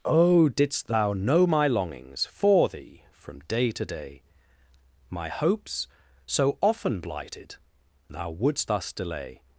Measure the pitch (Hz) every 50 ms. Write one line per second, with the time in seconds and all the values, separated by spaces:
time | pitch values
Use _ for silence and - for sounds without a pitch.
0 | _ - 139 160 170 180 180 175 160 147 113 - 143 143 - - - - 113 110
1 | 107 104 101 95 95 113 143 175 185 175 160 151 147 143 123 104 92 85 73 62
2 | 65 65 67 - - - _ - - 202 202 185 139 104 - 76 67 - 73 -
3 | _ _ _ _ - - 71 71 - - 110 120 127 117 107 - 110 82 85 78
4 | 73 69 71 69 _ _ _ _ _ _ _ _ _ _ _ _ _ _ _ _
5 | _ _ 92 87 82 82 - - 151 170 214 214 _ - - - - _ _ _
6 | _ _ _ _ _ - - - 135 139 - _ - 208 226 - - 196 113 90
7 | 80 85 76 73 71 - - - - - - _ _ _ _ _ _ _ _ _
8 | _ _ - 82 85 85 82 87 110 143 147 - - - 107 98 - - - -
9 | 95 87 82 73 67 64 64 - _ _ _